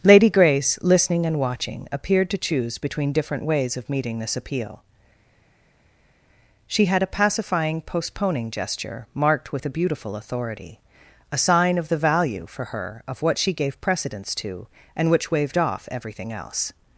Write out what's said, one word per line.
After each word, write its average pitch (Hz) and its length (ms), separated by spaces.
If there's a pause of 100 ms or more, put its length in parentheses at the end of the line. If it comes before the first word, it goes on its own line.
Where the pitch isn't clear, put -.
Lady 202 280
Grace, 147 500
listening 175 460
and 156 100
watching, - 540
appeared 190 400
to 196 60
choose 123 420
between 143 340
different 143 320
ways 139 320
of 123 100
meeting 120 300
this 110 180
appeal; 120 460 (1800)
she 214 200
had 185 180
a - 100
pacifying, 170 680
postponing 160 720
gesture, 101 640
marked 147 380
with 135 120
a 139 120
beautiful 156 400
authority, 113 640 (500)
a 135 80
sign 180 400
of 160 100
the 170 80
value 151 520
for - 160
her 104 420
of - 160
what 160 160
she - 140
gave 139 280
precedence 107 540
to 92 320 (300)
and 165 120
which 160 220
waved 147 260
off 143 360
everything 113 400
else. 80 400 (260)